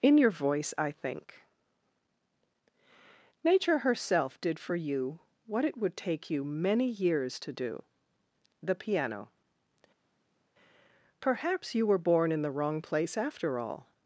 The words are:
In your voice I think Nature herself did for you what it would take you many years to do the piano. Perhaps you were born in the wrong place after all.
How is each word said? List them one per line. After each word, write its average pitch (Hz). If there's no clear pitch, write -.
In 294
your 254
voice 147
I 151
think -
Nature 339
herself 202
did 160
for -
you 143
what 226
it 285
would 202
take 165
you 143
many 185
years 170
to -
do 123
the 185
piano. 131
Perhaps 294
you 220
were 202
born 165
in 156
the 147
wrong 147
place 165
after 175
all. -